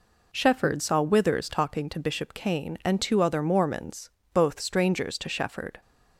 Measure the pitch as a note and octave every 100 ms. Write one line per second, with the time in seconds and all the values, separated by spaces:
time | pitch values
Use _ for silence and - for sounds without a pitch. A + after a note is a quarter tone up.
0 | _ _ _ - C4 B3+ D#3+ D3 - D#3
1 | D3+ G#3+ F3 C2+ - - D3 - C#3+ E3
2 | D3+ - - - G#3 D#3+ C#3+ E3 F#3 F#3+
3 | - G#3+ E3+ D#3 D3+ F#3+ D#3+ - - -
4 | - _ _ F3+ D#3 - - F#3 F#3 F3+
5 | - - - - - - - - _ _
6 | _